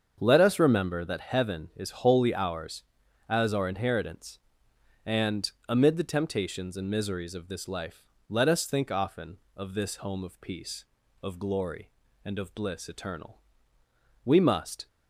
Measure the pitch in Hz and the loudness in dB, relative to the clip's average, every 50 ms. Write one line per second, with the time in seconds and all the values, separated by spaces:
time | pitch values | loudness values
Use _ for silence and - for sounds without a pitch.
0 | _ _ _ _ 98 110 131 160 185 202 - - 170 143 117 101 95 90 87 85 | _ _ _ _ 4 6 8 8 8 6 6 6 6 6 6 4 2 0 -4 -4
1 | 87 87 87 82 - - - 131 127 107 87 80 78 82 _ - 95 - - - | -4 -4 -6 -8 -6 -2 0 0 0 0 -4 -6 -8 -14 _ -10 -10 -10 -10 2
2 | - 123 127 127 123 120 98 95 98 87 85 80 80 78 - - _ _ _ _ | 4 6 6 6 4 2 0 0 -2 -2 -4 -6 -8 -10 -14 -16 _ _ _ _
3 | _ _ _ _ _ - 110 117 117 110 104 104 95 92 98 95 113 123 123 107 | _ _ _ _ _ 0 2 2 2 2 2 0 0 -2 -2 -2 -2 0 0 0
4 | 90 82 85 _ - - - _ _ _ _ _ _ _ _ _ _ _ _ _ | -2 -4 -10 _ -16 -18 -20 _ _ _ _ _ _ _ _ _ _ _ _ _
5 | _ 107 110 110 110 107 104 104 98 - _ _ _ - 120 123 135 151 160 165 | _ -2 0 0 0 0 0 -2 -4 -6 _ _ _ 0 2 6 6 6 4 2
6 | 165 - - 147 156 156 - 110 95 87 - - 92 92 92 95 95 95 104 107 | -4 -2 -2 -2 -2 0 -2 -4 -4 -4 -6 -8 -10 -8 -8 -6 -4 -2 -2 -2
7 | 104 101 95 87 85 85 92 90 85 92 98 85 - - 95 90 82 82 - - | -2 -2 -6 -6 -8 -8 -10 -12 -10 -10 -12 -10 -8 -8 -6 -8 -8 -10 -12 -18
8 | _ _ _ _ _ _ 101 113 131 151 170 165 - - - 139 135 - 95 95 | _ _ _ _ _ _ 0 2 4 4 4 2 0 -2 -2 -2 -2 0 0 -2
9 | 98 95 - - 82 80 92 - _ _ _ - 98 95 95 107 101 92 - - | -2 -2 -4 -10 -12 -12 -14 -18 _ _ _ -10 -10 -6 -4 -4 -4 -4 -6 -8
10 | - 101 98 95 92 87 - _ - - 92 82 85 - - - - _ _ _ | -8 -6 -6 -6 -6 -8 -12 _ -10 -10 -10 -10 -10 -12 -12 -12 -14 _ _ _
11 | _ _ _ _ - 98 90 87 101 98 98 98 92 85 76 - - _ _ _ | _ _ _ _ -10 -10 -8 -6 -4 -2 -2 -2 -2 -4 -6 -10 -14 _ _ _
12 | _ _ _ _ _ 107 101 98 98 - _ 107 104 98 85 - - - 85 - | _ _ _ _ _ -8 -6 -6 -8 -8 _ -6 -6 -6 -6 -6 -10 -14 -14 -10
13 | - 98 90 78 - - - _ _ _ _ _ _ _ _ _ _ _ _ _ | -8 -8 -8 -8 -12 -16 -20 _ _ _ _ _ _ _ _ _ _ _ _ _
14 | _ _ _ _ _ 117 143 185 185 139 101 80 - - - - - _ _ _ | _ _ _ _ _ 6 6 6 8 6 2 2 -4 -10 -14 -16 -16 _ _ _
15 | _ | _